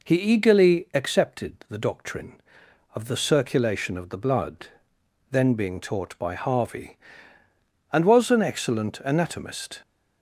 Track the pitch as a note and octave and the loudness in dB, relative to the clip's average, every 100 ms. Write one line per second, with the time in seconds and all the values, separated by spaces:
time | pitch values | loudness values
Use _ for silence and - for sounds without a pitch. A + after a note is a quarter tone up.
0 | - E3+ G#3 A3+ A3+ G#3 F#3 F3 - C#3 | 2 0 4 4 6 6 6 4 0 -4
1 | - - E3 - E2 - - G#2+ A#2+ F#2+ | 0 0 0 -4 -12 -12 -14 -6 -4 -6
2 | - - A#2 - _ _ _ _ _ - | -12 -12 -14 -20 _ _ _ _ _ -12
3 | A#2 A#2+ - D3+ C3 C#3+ A#2 G2 - F2+ | -8 -6 2 2 2 0 0 -2 -6 -8
4 | F2+ G2 C3 B2+ D2+ D#2+ - _ _ _ | -10 -6 -2 -2 -2 -10 -20 _ _ _
5 | _ _ _ C3 C3 A2 F#2+ F#2 - G2+ | _ _ _ 2 2 2 -4 -6 -6 -6
6 | F2 - F2 F#2 C#3 B2+ A2+ - - _ | -6 -8 -8 -6 -2 -2 -2 -8 -16 _
7 | - - - _ _ _ _ _ _ D#3 | -20 -20 -20 _ _ _ _ _ _ 0
8 | F3 A#3+ A3+ A#3+ E3+ - - A2 G#2+ - | 4 4 4 0 0 -4 -4 -2 -4 -6
9 | C#3 D3+ E3 - E2+ - - - _ _ | -2 -2 -2 -6 -12 -14 -14 -18 _ _
10 | _ _ | _ _